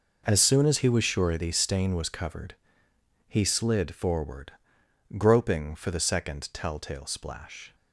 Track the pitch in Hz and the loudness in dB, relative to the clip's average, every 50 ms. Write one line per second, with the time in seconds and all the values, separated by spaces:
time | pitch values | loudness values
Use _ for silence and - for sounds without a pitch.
0 | _ _ _ _ _ - 107 95 - - 135 139 143 151 143 - - 127 117 117 | _ _ _ _ _ 2 4 4 6 6 6 6 6 4 2 2 2 2 4 4
1 | 107 - - 98 90 85 82 82 87 82 82 - - - 101 95 95 95 92 87 | 2 0 0 0 2 2 0 0 -2 -2 -2 -2 0 0 0 0 0 0 0 -2
2 | 80 - - - 92 76 - 80 - 95 - _ _ _ _ _ _ _ _ _ | -2 -4 -6 -6 -8 -8 -8 -10 -12 -14 -16 _ _ _ _ _ _ _ _ _
3 | _ _ _ _ _ _ - 113 98 - - - 113 117 113 104 87 - - - | _ _ _ _ _ _ 0 0 2 2 0 0 0 2 2 2 0 -2 -4 -4
4 | - 92 85 80 76 71 64 67 69 - - _ _ _ _ _ _ _ _ _ | -2 0 0 0 -2 -6 -10 -14 -16 -18 -20 _ _ _ _ _ _ _ _ _
5 | _ _ - 101 98 107 113 117 - - 90 78 73 76 78 - - 98 85 82 | _ _ -8 2 6 6 6 6 4 2 -2 -2 -2 -6 -10 -6 -6 -6 -4 -2
6 | - - 95 87 - - 73 73 - - - - - 85 76 73 - - 71 67 | -2 0 -2 -2 -2 -4 -8 -8 -10 -12 -12 -8 -6 -6 -6 -6 -8 -10 -10 -10
7 | 69 - - - - 73 65 67 71 - - - - - _ _ _ _ | -8 -10 -10 -8 -8 -12 -12 -12 -14 -18 -18 -20 -20 -20 _ _ _ _